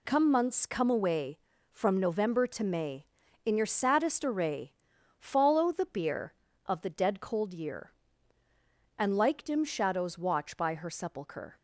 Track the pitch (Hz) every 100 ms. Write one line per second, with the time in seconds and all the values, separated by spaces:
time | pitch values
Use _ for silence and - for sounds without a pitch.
0 | - 277 311 254 247 - - - 247 233
1 | 185 160 135 151 _ _ _ - 214 190
2 | 185 170 214 240 247 - 208 170 156 135
3 | _ _ _ _ - 214 214 - 254 294
4 | 320 - 285 196 160 139 135 _ _ _
5 | _ _ - 277 285 311 339 330 370 208
6 | 160 - 156 _ _ _ - 180 190 -
7 | 190 196 - 220 214 175 151 95 - _
8 | _ _ _ _ _ _ _ _ _ -
9 | 208 196 233 311 - 302 294 - 190 185
10 | 180 175 180 151 - - 165 160 170 -
11 | 175 135 143 - 85 -